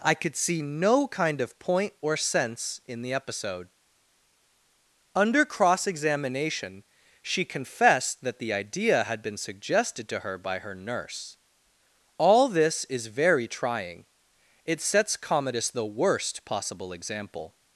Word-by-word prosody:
I 155 +1 +4
could 170 - -4
see 170 -2 +1
no 195 - +3
kind 165 - 0
of 125 -3 -5
point 185 +3 0
or 155 +1 0
sense 115 -5 -1
in 120 -2 -9
the 125 +2 -5
episode. 95 -9 -5 1.5
Under 230 +10 +5
cross 185 -7 +3
examination, 145 - -2 0.4
she 185 - 0
confessed 145 - +3
that 125 -1 -5
the 115 -3 -4
idea 105 - +2
had 115 -1 -5
been 105 -1 -7
suggested 100 0 -2
to - - -3
her 95 0 -7
by 95 +1 -4
her 100 0 -11
nurse. 95 0 -8 0.8
All 210 - +7
this 160 - +2
is 125 -4 -5
very 115 +2 +3
trying. 85 -9 -5 0.6
It 165 -1 -2
sets 210 +3 +3
Commodus 130 -8 -1
the - - -4
worst 105 0 -1
possible 90 -1 -6
example. 95 -2 -9
135 Hz, 135 wpm, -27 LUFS, 105-175 Hz, 1.5 s, All